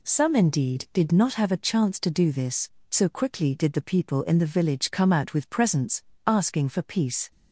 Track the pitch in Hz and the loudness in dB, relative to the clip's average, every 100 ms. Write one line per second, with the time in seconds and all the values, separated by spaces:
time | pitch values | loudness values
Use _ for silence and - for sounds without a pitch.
0 | - - 311 285 170 147 131 127 - - | -4 0 2 4 4 2 -2 -4 -4 -2
1 | 160 170 254 240 202 185 - 226 214 - | 2 4 2 0 -2 -2 0 0 0 0
2 | 180 156 170 135 127 - - - - - | -4 0 0 0 -4 -6 -8 -14 -8 0
3 | 185 - 269 - 147 135 156 147 - 185 | 0 0 -4 -2 -2 0 0 -2 0 -2
4 | - 135 - 170 160 175 165 135 - - | 0 -2 2 2 2 0 0 -2 -4 0
5 | 190 165 - 151 - - 233 143 120 - | 2 2 0 -4 -4 -2 0 0 -2 -6
6 | - - - - - 156 135 - - 196 | -12 -6 -2 0 0 -2 -2 -2 -4 -2
7 | 131 - - _ _ | -2 -4 -10 _ _